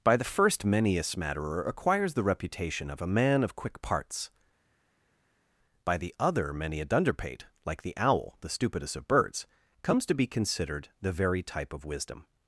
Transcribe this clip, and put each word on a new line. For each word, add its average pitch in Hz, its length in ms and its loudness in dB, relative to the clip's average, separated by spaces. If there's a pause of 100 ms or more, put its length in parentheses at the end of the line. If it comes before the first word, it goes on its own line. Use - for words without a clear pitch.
By 117 140 8
the 123 80 0
first - 400 4
many 104 320 4
a 80 60 0
smatterer 76 580 -2
acquires 190 540 0
the 117 80 0
reputation 87 680 -2
of 73 140 -6
a 90 100 0
man 135 300 4
of - 120 -2
quick - 280 -10
parts; - 480 -4 (1500)
by 87 140 0
the 87 220 -6
other 117 340 0
many 78 280 -4
a 78 40 -4
dunderpate, 120 600 0 (200)
like 80 160 -6
the - 160 -8
owl, 113 440 0
the 80 80 -12
stupidest 82 460 -4
of 67 140 -10
birds, - 380 2 (340)
comes 247 240 2
to 170 100 2
be 131 120 2
considered 80 600 -4 (120)
the 95 120 -2
very 92 300 0
type - 300 -8
of 73 140 -12
wisdom. 71 400 -8 (200)